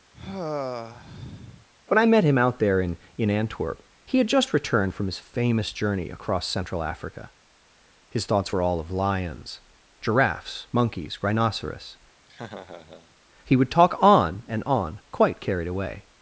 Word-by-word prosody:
When 205 - +3
I 220 - +7
met 225 -1 +6
him 145 -3 +4
out 125 0 +2
there 95 -3 +3
in 85 -2 -4 0.2
in 110 -3 0
Antwerp, 105 +1 -4 0.2
he 260 - +1
had 255 - +4
just 265 +2 +2
returned 120 -10 +1
from 100 +1 -5
his 95 - -5
famous 120 -3 -2
journey 100 -5 -3
across - - -4
Central - - -4
Africa. - - -9 0.8
His - - -3
thoughts 100 0 0
were 95 - -1
all 90 -2 0
of 80 +3 -12
lions, 95 -3 -4 0.4
giraffes, - - 0
monkeys, 120 -4 -2
rhinoceros. 110 +1 -2 1.5
He 135 - +4
would 130 0 +2
talk 175 +1 +5
on 190 - +6
and 110 -2 -5
on, - - -1
quite - - +2
carried 90 -4 -3
away. 95 +1 -7
105 Hz, 140 wpm, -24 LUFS, 95-130 Hz, 1.5 s, I